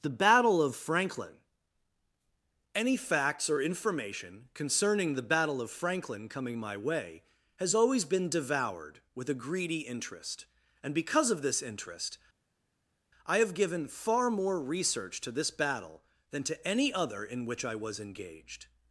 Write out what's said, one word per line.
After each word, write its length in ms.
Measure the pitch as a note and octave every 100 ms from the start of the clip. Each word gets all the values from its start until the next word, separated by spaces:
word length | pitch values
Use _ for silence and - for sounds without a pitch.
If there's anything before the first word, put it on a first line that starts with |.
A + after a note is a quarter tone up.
THE 60 | D#3
BATTLE 540 | A#2+ G3 A#3+ A#3+ F3+
OF 120 | C#3+
FRANKLIN 580 | A#2+ - E3+ F#3+ - F2 - _ _ _ _ _ _ _ _ _ _ _ _ _
Any 220 | G#3 A#3+ B3+
facts 540 | - D#3 C#3 B3 -
or 100 | D3
information 880 | D3+ F3+ A3 E3 G#2 G2+ F2+ G2 B2
concerning 580 | - D3 - G#3 G#3 F3
the 100 | C3+
Battle 380 | A2+ D#3+ D#3 C3+
of 100 | A2+
Franklin 560 | - F3 F#3 - G#2 A2+
coming 280 | C#3 B2 A#2
my 160 | G#2+
way 480 | G2+ A#2 D#3+ F2+ E2 _ _ _ _
has 160 | F#3
always 320 | A3 A#3 C4 D#3+
been 240 | F#3+ F3+
devoured 680 | E3 C3 C#3+ A#2+ F2 D2+ - _
with 140 | - B2+
a 60 |
greedy 460 | C3 B2 F#3 E3+ D#3+
interest, 680 | B2 B2 - E2+ - - - _ _ _
and 120 | C#3
because 360 | D3 D#3+ D#4 C4+
of 120 | F3
this 180 | C3+ A#2
interest, 560 | B2+ G#2 - E2+ - - _ _ _ _ _ _ _ _ _ _ -
I 100 | F#3+
have 160 | A3
given 340 | F3 F#3+ F3 C#3+
far 440 | - A3+ A#3 B3
more 280 | G#3+ F#3+ F#3
research 640 | C3 F3 D#3+ A#2+ F#2 -
to 100 | -
this 200 | A#2+ D#3
battle 500 | - D3 B2+ E2+ D#2+ _ _ _
than 100 | C#3+ C3+
to 220 | D#3 F3+
any 240 | A3 C#4
other 320 | F#3+ D3+ G2+
in 220 | G#2 B2 A#2+
which 180 | A#2+
I 120 | B2 A2
was 240 | A2 G#2
engaged. 680 | G#2 G2 F#2 D#2+ - - - _ _